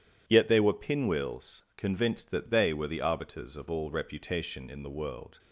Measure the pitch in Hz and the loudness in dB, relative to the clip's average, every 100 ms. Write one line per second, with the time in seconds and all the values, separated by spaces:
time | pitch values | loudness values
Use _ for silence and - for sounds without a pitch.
0 | _ _ _ 113 110 113 104 101 - 147 | _ _ _ 6 8 6 6 2 -4 -2
1 | 120 76 67 - - - _ - 98 92 | 0 0 -2 -6 -8 -10 _ -6 -4 2
2 | 117 - - 80 - 113 95 76 76 80 | 0 0 -4 -6 0 2 2 0 -4 -2
3 | 78 80 73 - 64 73 69 82 78 76 | -2 -2 -6 -10 -10 -10 -4 -4 -2 -4
4 | - 76 - 87 82 71 64 69 71 71 | -6 -10 -4 -4 -4 -10 -12 -12 -10 -6
5 | 73 60 - - _ | -6 -8 -14 -20 _